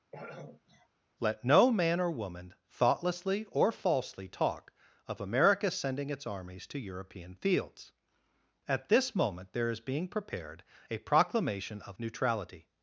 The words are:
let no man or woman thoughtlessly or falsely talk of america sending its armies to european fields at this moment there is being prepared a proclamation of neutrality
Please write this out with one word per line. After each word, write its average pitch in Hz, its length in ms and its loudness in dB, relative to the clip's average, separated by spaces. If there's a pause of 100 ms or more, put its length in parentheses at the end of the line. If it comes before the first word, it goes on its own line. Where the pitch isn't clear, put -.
(1200)
let 110 240 -2
no 180 280 6
man 175 280 2
or 175 120 0
woman 90 420 -6 (160)
thoughtlessly 175 800 0
or 180 220 2
falsely 131 560 -2
talk 95 440 -2 (360)
of 104 120 -6
america 160 520 4
sending 139 380 -4
its 135 180 -6
armies 92 400 -8
to 143 100 -8
european 92 560 -8
fields 131 580 -2 (760)
at 135 200 -2
this 254 280 2
moment 92 360 -2
there 117 180 0
is 110 100 -4
being 147 260 -4
prepared 85 560 -8 (280)
a 110 80 -4
proclamation 131 840 0
of 101 140 -14
neutrality 113 720 -4 (140)